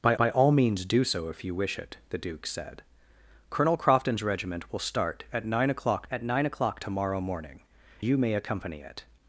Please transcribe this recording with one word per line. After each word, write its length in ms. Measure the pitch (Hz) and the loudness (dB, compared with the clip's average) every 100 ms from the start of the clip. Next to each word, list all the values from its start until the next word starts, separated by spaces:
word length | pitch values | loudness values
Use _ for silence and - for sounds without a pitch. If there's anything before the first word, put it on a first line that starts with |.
"By 140 | 117 117 | 2 4
by 140 | 117 | 2
all 220 | 123 139 | 6 6
means, 340 | 143 120 98 | 6 4 2
do 180 | 92 117 | 2 2
so 260 | 127 92 82 | 2 -2 -4
if 140 | - | -6
you 100 | 95 | -6
wish 240 | 90 98 - | -2 -4 -4
it," 200 | 85 - - | -10 -16 -8
the 80 | 92 | -6
duke 300 | 90 78 - | -6 -8 -8
said. 360 | - 71 78 - _ _ - - - _ | -8 -10 -14 -20 _ _ -20 -20 -20 _
"Colonel 280 | - 151 165 | 0 2 4
Crofton's 460 | - 131 - 110 | 4 4 4 -2
regiment 480 | 107 98 92 87 - | -2 -2 -4 -6 -6
will 80 | 104 | -6
start 460 | - 120 85 - - | -4 -2 -2 -4 -8
at 120 | 117 | -6
nine 240 | 110 113 135 | -2 0 0
o'clock 380 | 135 123 101 - | 0 0 0 -2
at 120 | 123 | -6
nine 220 | 117 127 | -2 0
o'clock 360 | 147 - 120 - | -2 0 -2 -2
tomorrow 400 | - 98 98 95 | -4 -2 0 -2
morning, 420 | 92 87 76 67 _ _ - - | -2 -4 -8 -16 _ _ -20 -6
you 140 | 110 135 | 0 2
may 160 | 120 | 2
accompany 480 | 104 - 101 90 76 | 0 -2 -4 -4 -10
it. 220 | 69 - - _ | -12 -16 -18 _